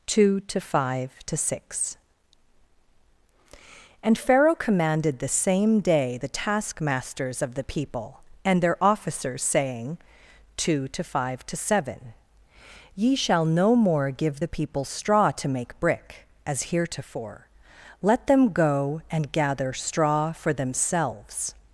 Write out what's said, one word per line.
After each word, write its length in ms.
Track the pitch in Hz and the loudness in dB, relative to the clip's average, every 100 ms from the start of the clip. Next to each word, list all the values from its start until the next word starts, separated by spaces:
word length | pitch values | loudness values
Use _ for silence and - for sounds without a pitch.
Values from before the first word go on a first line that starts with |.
Two 360 | - 220 202 196 | 0 4 4 4
to 180 | - 196 | -4 -8
five 520 | - 151 131 131 131 - - | -2 -2 0 -2 -6 -10 -8
to 80 | 156 | -4
six 640 | - - _ - - - _ _ _ _ _ _ _ _ _ _ _ _ _ _ _ - - - - _ | -4 -6 _ -8 -8 -10 _ _ _ _ _ _ _ _ _ _ _ _ _ _ _ -20 -20 -20 -20 _
And 160 | 214 226 | 0 2
Pharaoh 380 | - 262 302 330 | 4 6 6 2
commanded 640 | - 190 160 156 156 127 | 0 2 2 2 0 -2
the 80 | - | -4
same 520 | - - 185 214 220 | -2 0 2 4 2
day 400 | 180 156 127 123 | 4 2 2 -4
the 80 | 135 | -8
taskmasters 1120 | - - 208 - - 151 131 - - 131 127 | -6 -4 -4 -4 -6 -4 -4 -6 -8 -6 -4
of 140 | 135 | -6
the 80 | 120 | -6
people, 580 | 127 - 135 123 113 - - - | -6 -6 -6 -8 -10 -16 -20 -6
and 160 | 190 185 | 0 2
their 200 | 170 - | 2 4
officers, 640 | 190 214 - - 135 127 | 2 2 -4 -6 -6 -4
saying, 540 | - 156 135 120 120 170 _ - - - - | 0 0 0 -6 -8 -10 _ -20 -20 -20 -18
two 320 | - - 147 135 | -6 -2 -2 -2
to 160 | - | -8
five 420 | 170 143 127 127 - | -4 -4 -4 -6 -10
to 100 | 170 | -10
seven 560 | - 208 131 - 123 - _ _ _ - - - - | 0 0 -2 -12 -16 -20 _ _ _ -20 -20 -20 -18
Ye 200 | - 233 | -2 0
shall 300 | 269 - 175 | 2 2 2
no 300 | 160 165 202 | 4 4 4
more 360 | 240 202 151 139 | 4 4 2 0
give 300 | 131 156 139 | -2 -2 -2
the 100 | 170 | -6
people 360 | - 151 139 | -4 -4 -4
straw 460 | 135 - - 208 180 | -6 -6 2 4 4
to 180 | - 147 | 0 -4
make 300 | 131 120 - | -4 -6 -2
brick, 460 | 170 - - - _ _ | 0 0 -6 -20 _ _
as 260 | - 139 - | -8 -6 -2
heretofore: 800 | 170 170 - - 143 110 - _ _ - - - - | -2 -2 -8 -10 -10 -10 -14 _ _ -20 -20 -20 -2
let 240 | 190 247 - | 2 2 4
them 220 | 269 254 | 4 4
go 520 | 170 156 139 139 160 - | 4 2 2 -2 -6 -4
and 220 | 160 147 | -4 -2
gather 400 | 160 147 135 131 | 0 0 -2 -4
straw 600 | 127 - - 151 151 156 | -6 -6 0 2 2 0
for 200 | 160 165 | -2 -2
themselves. 1000 | 143 127 131 - 175 139 107 - - - - _ | -2 -2 -2 0 0 -2 -4 -14 -10 -10 -10 _